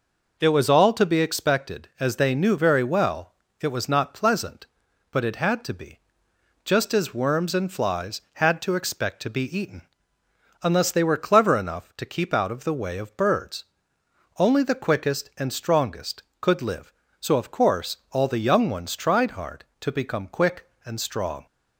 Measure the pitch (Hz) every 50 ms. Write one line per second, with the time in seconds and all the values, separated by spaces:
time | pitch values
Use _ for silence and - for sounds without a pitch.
0 | _ _ _ _ _ _ _ _ 156 160 151 147 127 147 143 151 185 220 226 -
1 | 214 165 165 160 160 160 - - _ 151 139 135 139 - - - - _ _ _
2 | 135 127 110 - 139 135 127 139 175 226 208 151 160 165 151 131 123 120 160 202
3 | 180 104 80 80 87 _ _ _ _ _ _ _ - 151 123 123 - - 143 143
4 | 135 - - - - 220 233 - - 82 - - - _ _ _ _ _ _ _
5 | _ _ - 135 117 113 107 - 156 190 233 233 - - 107 90 82 - - _
6 | _ _ _ _ _ _ _ _ _ _ _ _ _ - 185 220 220 - - 214
7 | 170 - - 117 127 139 151 160 175 170 185 185 190 185 - - 117 98 90 87
8 | 87 101 110 - _ _ _ - 156 160 170 160 - 185 180 180 - - - _
9 | 120 98 - _ - 117 110 135 131 127 165 196 202 135 107 90 - _ _ _
10 | _ _ _ _ _ _ _ _ _ _ _ _ - 175 175 180 170 - - 170
11 | 170 160 156 - - - 202 214 220 208 139 107 95 87 82 87 - _ _ -
12 | - - - - 175 175 - 117 98 92 117 131 - 165 156 135 104 90 87 95
13 | 107 - _ - 190 208 165 90 - - - - - _ _ _ _ _ _ _
14 | _ _ _ _ _ _ _ - 175 220 269 277 269 269 254 - - - 156 135
15 | - 143 139 - - - _ - 139 131 - - - - 170 156 139 107 82 -
16 | - - - - _ _ _ _ - 180 180 - 127 107 87 - - _ _ _
17 | _ _ _ _ - - 160 123 - - - - 254 190 104 87 82 - - _
18 | _ _ - 131 135 131 127 117 107 120 156 226 240 170 101 87 87 - - -
19 | - 160 180 226 180 - - 95 82 67 - - - _ _ _ - 143 131 139
20 | 127 - - 107 98 - - - 170 180 175 - _ _ _ _ _ 123 113 113
21 | - - - 117 95 85 73 69 - _ _ _ _ _ _